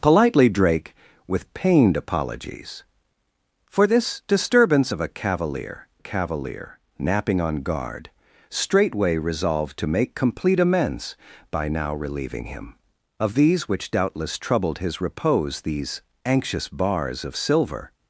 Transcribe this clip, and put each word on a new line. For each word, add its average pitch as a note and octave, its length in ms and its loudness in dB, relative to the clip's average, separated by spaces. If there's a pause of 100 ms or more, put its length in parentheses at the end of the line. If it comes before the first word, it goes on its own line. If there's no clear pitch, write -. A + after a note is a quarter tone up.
Politely D3+ 480 6
Drake, E2+ 460 2 (320)
with - 260 -4
pained C#3+ 420 6
apologies - 880 -6 (840)
For G3+ 160 4
this A3+ 420 0
disturbance F#3 680 4
of E2 100 -4
a D#2 80 -2
cavalier D#2 800 -4 (100)
cavalier C#2+ 800 -6 (200)
Napping F#2 420 0
on D#2 220 -2
guard, B1 480 -6 (380)
straightway G#2 680 2
resolved D#2+ 640 -2
to D#2+ 80 -2
make F2+ 280 0
Complete F3 440 0
amends, F3 560 0 (340)
by D2+ 200 -4
now D2+ 260 -2
relieving C#2 520 -6
him A1+ 280 -14 (460)
Of A2 140 -2
these D#3 340 2
which - 240 -4
doubtless F#2 440 -2
troubled F#2 420 -2
his F2 220 -6
repose F2+ 600 -2
These D2 400 -6 (240)
anxious B2+ 420 -2
bars D2+ 560 -2
of C#2 140 -8
silver. A2+ 560 -2 (160)